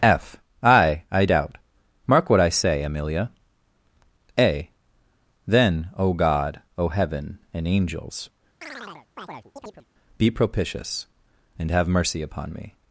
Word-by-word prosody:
F. - - +3 0.3
Aye, 80 +1 +6
I 95 +1 +3
doubt; - - +1 0.5
mark - - +4
what - - +6
I 85 - +5
say, 75 -4 +1
Amelia. 75 +8 -4 1.1
A. 75 +4 +2 0.8
Then, 95 -7 +3
O 95 -1 +1
God, 75 -4 0 0.2
O 85 -1 -1
Heaven, 80 -6 -4 0.2
and 85 -1 -6
Angels, 90 -2 -3 1.9
be 110 - +4
propitious, 115 - -3 0.5
and 80 0 -5
have 90 -1 +1
mercy 85 -3 0
upon 75 - -10
me. - - -15
85 Hz, 110 wpm, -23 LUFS, 75-95 Hz, 1.9 s, Aye